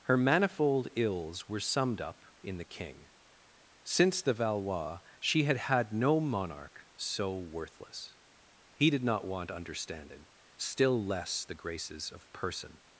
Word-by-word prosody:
Her 130 - +6
manifold 145 -1 +4
ills 90 -7 -1
were 105 +1 -4
summed 125 +2 +1
up - - -9 0.2
in 95 -2 -7
the 85 - -9
King. - - -12 0.7
Since 185 +1 +4
the 135 - +3
Valois, 100 -6 -2 0.2
she 155 - +4
had 145 -2 +3
had 120 -4 +2
no 140 +8 +4
monarch 95 - -4
so 95 -2 -2
worthless. 80 -3 -10 0.6
He 155 +2 +6
did 140 -4 +1
not 110 -5 +1
want 95 -2 -5
understanding, 85 0 -8 0.3
still 130 -5 +3
less 95 -3 -2
the - - -8
graces 80 -2 -6
of - - -19
person. - - -6
110 Hz, 140 wpm, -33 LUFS, 90-135 Hz, 0.7 s, Her